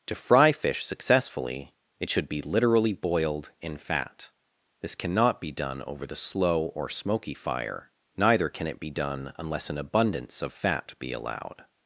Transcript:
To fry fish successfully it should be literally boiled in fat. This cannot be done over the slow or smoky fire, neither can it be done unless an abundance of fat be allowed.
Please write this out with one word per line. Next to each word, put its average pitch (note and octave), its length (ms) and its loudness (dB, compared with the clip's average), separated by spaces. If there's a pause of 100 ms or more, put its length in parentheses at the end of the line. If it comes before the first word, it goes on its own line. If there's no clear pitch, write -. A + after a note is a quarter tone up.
To G#2+ 80 -4
fry C#3 360 8
fish - 320 -2
successfully C#2 880 0 (260)
it F2 100 -4
should D#2+ 180 0
be D2 140 -4
literally A2 520 4
boiled D#2+ 580 0 (100)
in D#2 160 -6
fat. - 520 -4 (520)
This - 140 -6
cannot G#2 440 2
be D2+ 120 -8
done C2+ 320 -6
over C#2+ 240 -8
the D2 80 -10
slow E2+ 580 0
or D2 160 -4
smoky - 460 -4
fire, A1+ 560 -6 (260)
neither G2 320 4
can - 160 -6
it D2+ 140 -6
be D#2 100 -8
done C#2 480 -4
unless D#2 320 -4
an D2+ 80 -4
abundance D2 640 0
of C#2+ 100 -4
fat - 460 -2
be B1+ 160 -8
allowed. A1+ 500 -8 (220)